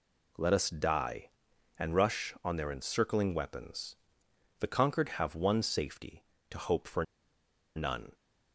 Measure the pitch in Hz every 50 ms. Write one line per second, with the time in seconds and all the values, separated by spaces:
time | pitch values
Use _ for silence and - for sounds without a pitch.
0 | _ _ _ _ _ _ _ - 80 87 98 95 - - 85 76 76 80 78 73
1 | 65 60 58 57 - - _ _ _ _ _ _ _ _ _ - 80 82 82 92
2 | 98 113 - - - - - - - 90 85 80 76 73 69 67 - - - -
3 | 113 - - 107 101 95 87 78 69 - - 62 - - - - - - - _
4 | _ _ _ _ _ _ _ _ _ _ _ _ - - - - 131 147 - 165
5 | 151 - - - 80 80 - 82 85 98 107 113 110 - - - 76 69 - -
6 | - - - - _ _ _ _ _ _ - - - - 87 80 - - - -
7 | 85 _ _ _ _ _ _ _ _ _ _ _ _ _ _ 80 76 71 62 58
8 | 52 - - _ _ _ _ _ _ _